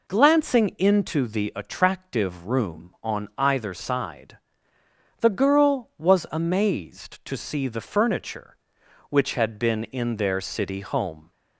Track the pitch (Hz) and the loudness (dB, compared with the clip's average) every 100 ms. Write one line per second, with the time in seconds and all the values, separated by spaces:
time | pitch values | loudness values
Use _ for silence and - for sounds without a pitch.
0 | _ 202 285 320 - 240 214 - 196 208 | _ 4 6 6 4 2 2 2 2 2
1 | 202 151 120 107 104 101 - - 185 190 | 2 -2 -2 -2 -2 -4 -10 0 0 0
2 | _ 120 95 87 87 131 98 82 87 _ | _ -2 -2 -4 -2 -2 -2 -6 -18 _
3 | 110 104 104 - 135 135 107 90 - 127 | -6 -6 -6 -2 0 0 -4 -8 -6 -4
4 | 95 69 71 - _ _ _ _ _ _ | -6 -12 -20 -20 _ _ _ _ _ _
5 | _ _ 226 185 277 285 294 277 226 _ | _ _ 0 2 4 6 4 2 -6 _
6 | 165 185 - 160 170 185 214 127 78 - | 2 2 2 -4 0 0 0 -2 -6 -16
7 | - - - 127 - 151 131 110 - 208 | -20 -18 -8 -8 -6 -4 -4 -4 -2 0
8 | 233 147 - 78 - _ _ _ _ _ | 2 0 -6 -14 -16 _ _ _ _ _
9 | _ 143 135 - 113 107 117 110 113 131 | _ 0 2 0 -2 0 0 0 -4 -4
10 | 120 110 101 95 - - 95 98 98 131 | -4 0 0 0 -4 -6 -4 -4 -4 -4
11 | 95 78 78 _ _ | -4 -8 -20 _ _